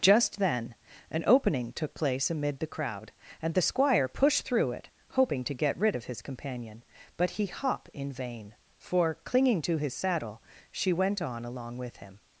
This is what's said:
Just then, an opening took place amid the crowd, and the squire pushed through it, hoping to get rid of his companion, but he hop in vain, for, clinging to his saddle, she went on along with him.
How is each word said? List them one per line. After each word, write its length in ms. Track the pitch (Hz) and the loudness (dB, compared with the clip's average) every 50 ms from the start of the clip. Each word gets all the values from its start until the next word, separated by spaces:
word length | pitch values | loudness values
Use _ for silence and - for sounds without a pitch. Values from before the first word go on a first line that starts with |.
Just 380 | - 185 202 233 240 - - - | 8 6 6 6 4 0 -2 0
then, 340 | 202 170 127 120 113 123 117 _ _ - - - - _ | 0 0 0 0 -4 -6 -12 _ _ -20 -20 -20 -14 _
an 120 | - 165 - | -6 0 6
opening 460 | - 233 269 - 208 156 127 120 117 - | 6 6 6 6 2 0 0 -2 -4 -4
took 200 | - 160 139 _ | -6 -6 -6 _
place 380 | - 156 139 127 135 - - | -2 0 0 0 0 -2 -2
amid 280 | 165 151 143 147 139 135 | -2 0 -2 -2 -2 -2
the 80 | 160 | -6
crowd, 440 | 151 - - 147 120 107 101 107 - _ _ - - - - | -6 -4 -6 -6 -4 -6 -8 -10 -14 _ _ -20 -20 -14 -4
and 120 | - 165 151 | -4 0 0
the 80 | 185 | 2
squire 460 | 160 - - - 269 294 240 160 131 | 0 0 2 2 2 4 4 4 2
pushed 360 | 131 - - 269 302 - - - | 0 2 4 4 4 4 2 -2
through 280 | - 247 220 156 123 | 0 0 2 2 0
it, 180 | 123 - - - _ _ _ _ | -2 -6 -8 -14 _ _ _ _
hoping 340 | - 254 262 - 147 127 123 | 2 2 2 2 0 -4 -4
to 100 | - 143 | -4 -2
get 240 | 123 156 143 - | 0 0 0 0
rid 180 | 139 196 220 - | 2 0 0 0
of 100 | 123 - | -2 -6
his 180 | - - - - | -6 -10 -8 -8
companion, 600 | - 135 - - 143 127 120 117 110 107 113 - _ - - - - _ | -10 -10 -8 -8 -8 -6 -6 -8 -10 -12 -16 -18 _ -20 -20 -20 -20 _
but 140 | - 175 180 | 0 0 0
he 140 | - - 208 | 2 -2 -2
hop 420 | 180 - - - 262 202 - _ - - | -2 -4 -2 -2 -2 -2 -2 _ -14 -8
in 180 | - 139 139 | -6 -6 -6
vain, 440 | 131 123 127 123 120 113 104 101 - _ _ _ _ _ | -4 -6 -6 -6 -6 -10 -12 -14 -16 _ _ _ _ _
for, 400 | - - 180 180 170 160 151 _ _ | -8 0 2 2 2 2 0 _ _
clinging 380 | - - 254 269 262 220 165 | 0 2 4 4 4 2 2
to 160 | - - 165 | 2 0 0
his 160 | 151 151 139 - | 0 0 -2 -4
saddle, 480 | - - 190 180 156 120 107 107 - _ - - - - _ | -2 -2 -2 0 -2 -2 -6 -10 -12 _ -20 -20 -20 -20 _
she 200 | - - - 190 | -8 -2 0 0
went 300 | 175 165 185 196 202 - | 2 2 2 0 0 -2
on 240 | 165 135 120 117 120 | -4 -4 -4 -6 -6
along 320 | 120 123 127 120 117 120 | -6 -8 -8 -8 -8 -6
with 200 | 123 127 120 - | -6 -8 -8 -8
him. 220 | - - 98 95 101 _ _ _ _ | -12 -16 -16 -16 -20 _ _ _ _